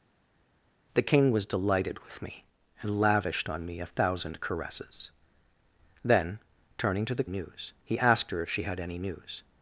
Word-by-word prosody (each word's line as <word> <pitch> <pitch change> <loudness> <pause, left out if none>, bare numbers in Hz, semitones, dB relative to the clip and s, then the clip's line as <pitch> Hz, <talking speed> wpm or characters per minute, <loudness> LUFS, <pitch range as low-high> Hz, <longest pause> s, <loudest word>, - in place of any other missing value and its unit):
"The - - +3
king 140 -2 +6
was 105 -3 +2
delighted 95 -1 0
with - - -14
me, - - -11 0.4
and 105 -1 -2
lavished 105 -2 +3
on 80 +1 -5
me 85 0 -8
a 85 - -6
thousand 85 -2 0
caresses; - - -3 0.9
then, 90 +7 +3 0.4
turning 100 +3 +1
to 125 +2 -2
the 90 - -2
news, 90 -2 -8
he - - -2
asked - - +6
her 85 - -2
if 85 - -5
she 105 - 0
had 90 -3 -5
any 85 0 -6
news. 90 -2 -8
95 Hz, 160 wpm, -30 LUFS, 85-105 Hz, 0.9 s, king